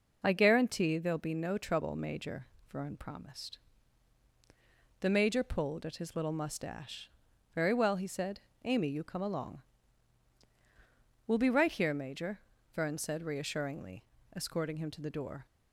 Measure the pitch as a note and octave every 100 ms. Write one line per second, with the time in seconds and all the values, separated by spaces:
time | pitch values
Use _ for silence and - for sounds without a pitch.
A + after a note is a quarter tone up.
0 | _ _ G3 F3+ G#3 A#3 B3 - E3 D#3+
1 | F3 E3 D#3+ D#3+ E3 G#3 - D#3+ D3 D3+
2 | D3+ D3+ D3 - B2+ - - C#3 C#3+ -
3 | - D3 - C3 - - _ _ _ _
4 | _ _ _ _ _ _ _ _ _ _
5 | F#3 G3+ G#3+ A#3+ B3+ - C#3+ D#3+ D#3+ -
6 | E3+ E3 D#3+ D#3 D3+ - - A2+ B2 -
7 | - _ _ _ _ - E3 A#3+ G#3+ G3
8 | F#3+ - F#3 G3+ _ _ - B3+ D3 D3
9 | - F3+ G3+ E3+ - C#3+ _ _ _ _
10 | _ _ _ _ _ _ _ - - _
11 | _ _ - A3 B3+ B3 E4 - E3 C#3+
12 | C3 C#3+ E3+ G3+ _ _ _ - D#3 D#3
13 | - D#3 E3 C#3+ D3 D#3 C#3+ D#3 F#2 F#2
14 | _ _ _ - - E3+ D#3 D#3 D#3+ D3+
15 | D3+ D3+ C3 C#3 - _ _